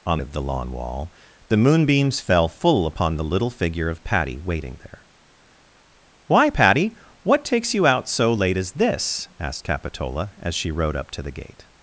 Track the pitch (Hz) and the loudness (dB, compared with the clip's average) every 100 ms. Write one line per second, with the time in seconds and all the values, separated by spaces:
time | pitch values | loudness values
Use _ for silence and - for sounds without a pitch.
0 | - 80 64 76 69 67 62 62 60 64 | -2 -2 -2 -6 -4 -6 -6 -8 -8 -8
1 | 80 - - _ _ 107 127 160 147 139 | -10 -14 -20 _ _ 4 4 4 4 2
2 | 139 - - 87 82 - 175 131 80 - | 2 -2 2 4 4 2 2 4 0 0
3 | 82 78 78 92 117 - 87 82 82 82 | -2 0 -2 -2 -2 -2 -4 -2 -4 -4
4 | - 101 69 65 90 82 67 - - - | -2 -2 -2 -6 -6 -6 -8 -14 -20 -20
5 | _ _ _ _ _ _ _ _ _ _ | _ _ _ _ _ _ _ _ _ _
6 | _ _ - 175 285 - 101 110 208 - | _ _ 2 4 4 4 4 4 0 -6
7 | - _ 180 - - 233 233 208 156 127 | -20 _ 0 0 2 -2 0 2 4 2
8 | - - 117 113 95 95 92 147 233 - | -2 0 2 2 2 0 -4 -2 -2 0
9 | - - - - 73 - - 76 73 - | -6 -8 -12 -10 -10 -8 -4 -4 -4 -6
10 | 65 67 101 - 87 - 85 78 78 71 | -6 -4 -6 -6 -8 -6 -4 -2 -2 -4
11 | - - 71 67 - - - _ | -8 -10 -10 -12 -16 -20 -20 _